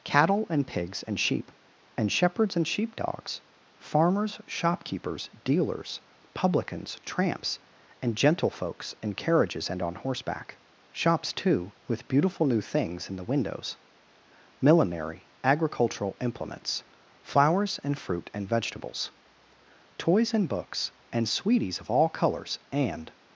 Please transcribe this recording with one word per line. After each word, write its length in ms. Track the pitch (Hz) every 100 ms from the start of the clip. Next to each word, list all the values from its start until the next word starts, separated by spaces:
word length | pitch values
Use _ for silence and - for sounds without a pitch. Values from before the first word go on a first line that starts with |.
Cattle 440 | - 143 165 208 214
and 160 | 151
pigs 380 | 135 98 87 95
and 160 | - 101
sheep 320 | - 127 - - _ _ _
and 160 | - 104
shepherds 440 | - 180 - 214
and 120 | 175 156
sheepdogs; 760 | - 226 - - - - - _ _ _ _
farmers, 640 | - 151 170 196 214 - -
shopkeepers, 840 | - 170 175 - 90 87 80 - -
dealers, 580 | - 160 120 - - - _ _ -
publicans, 640 | - 185 160 - 90 92 -
tramps, 540 | - - 185 - - - _ - - -
and 140 | 120
gentlefolks 800 | 107 139 175 110 - 87 - - -
in 100 | 107
carriages 560 | 98 - 165 98 87 -
and 120 | 90
on 140 | 85
horseback; 640 | 87 135 127 - - - - _ _ _
shops, 400 | - 170 170 -
too, 420 | - 196 120 90 - -
with 200 | 113 -
beautiful 400 | 135 180 - 147
new 140 | 117
things 480 | - 156 95 87 -
in 40 |
the 120 | 95 92
windows; 500 | 143 90 - - - _ _ _ _ _ - - _
millinery, 680 | 135 170 98 85 78 87 - _
agricultural 760 | 127 151 160 - 120 - 101 -
implements, 640 | 123 - 80 - - - - - _ _
flowers 580 | - 143 147 185 202 -
and 160 | 143 139
fruit 320 | - 87 -
and 160 | 104 98
vegetables; 640 | 117 - - 55 - - _ _ _ _ _ _ - _ -
toys 340 | - 196 233
and 160 | 220 165
books 440 | 92 - - - _ _
and 160 | 120 110
sweeties 500 | - 196 240 98 90
of 120 | -
all 180 | 120 160
colours. 480 | - 156 82 - - _
And 400 | 139 120 80 80 - _